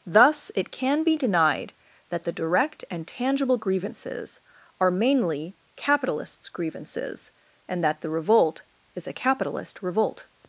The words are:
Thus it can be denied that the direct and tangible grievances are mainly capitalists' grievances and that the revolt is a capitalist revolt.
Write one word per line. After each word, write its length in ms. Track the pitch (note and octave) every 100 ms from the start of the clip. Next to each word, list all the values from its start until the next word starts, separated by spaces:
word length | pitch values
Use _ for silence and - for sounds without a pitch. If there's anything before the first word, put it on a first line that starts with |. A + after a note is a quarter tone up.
Thus 460 | - F3+ C4+ D4+ -
it 160 | - F3+
can 320 | - C4 D4
be 120 | D#4+
denied 580 | D#4 A#3+ F3+ D#3 - - _ _ _ _
that 140 | F3
the 80 | E3+
direct 520 | E3+ E3 F3+ D4+ - -
and 180 | E3+ D#3+
tangible 500 | - B3 C4+ C4 B3
grievances 800 | G3+ F#3+ - - - - - - _ - - _
are 120 | F#3
mainly 640 | F3+ A#3+ C#4 F3+ D3 D#3+ - _
capitalists' 760 | - - C#4+ A3+ D3+ - - -
grievances 800 | - D#3+ - D3+ - - - - _ _ _ -
and 160 | F3+
that 180 | D#3+ D#3
the 80 | D#3
revolt 540 | D#3+ D#3+ A3+ D#3+ D3+ - _ _
is 120 | - C#3
a 60 |
capitalist 680 | C#3 B3+ C4+ D3+ - F3 -
revolt. 440 | F3+ F#3 G#3 - - _